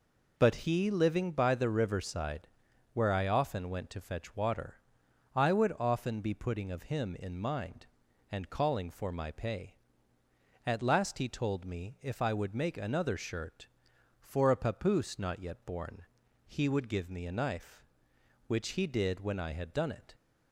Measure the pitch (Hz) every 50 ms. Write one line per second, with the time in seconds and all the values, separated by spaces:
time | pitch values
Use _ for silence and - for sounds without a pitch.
0 | _ _ _ _ _ _ _ _ 127 117 - - - 165 165 175 196 208 208 180
1 | 160 165 156 180 185 180 160 139 123 123 131 123 127 117 107 110 113 101 104 95
2 | - - - 95 78 73 73 80 - - _ _ _ _ _ _ _ _ _ 117
3 | 113 104 98 95 95 95 104 123 139 - - 101 90 90 92 92 90 - - 98
4 | - - 90 85 - - - 104 104 113 110 - - - - _ _ _ _ _
5 | _ _ _ _ _ _ _ 131 139 156 185 208 220 202 - - 117 120 120 117
6 | - 127 113 107 98 110 101 - - 123 113 107 98 95 90 - - - 151 156
7 | 123 95 90 - - 92 90 90 101 127 151 135 90 - - - - - _ _
8 | _ _ _ _ _ _ 104 98 90 - - - 147 151 143 104 90 87 - -
9 | 110 92 87 85 80 78 - - - 113 113 92 92 92 _ _ _ _ _ _
10 | _ _ _ _ _ _ _ _ _ _ _ _ _ 123 117 113 123 123 143 185
11 | 196 - - - 135 120 - - 123 107 98 90 90 92 90 85 87 101 131 _
12 | - 139 120 - 123 113 110 104 104 98 101 117 151 175 - - 104 101 131 170
13 | 180 139 98 85 - - - 85 80 85 _ - - _ _ _ _ _ _ _
14 | _ _ _ _ - - - 139 135 135 127 - - 120 104 - - 185 208 165
15 | 110 - - - 101 90 87 95 92 85 85 - _ - 90 87 82 - - -
16 | - _ _ _ _ _ _ _ _ - - - 147 143 135 143 131 110 110 98
17 | 87 87 92 87 87 87 90 107 139 135 92 85 - - - - - _ _ _
18 | _ _ _ _ _ _ _ _ _ _ 117 117 - - - 185 190 165 127 117
19 | 98 92 92 95 101 104 101 95 85 80 78 85 87 82 - 139 165 151 107 -
20 | - - - _ _ _ _ _ _ _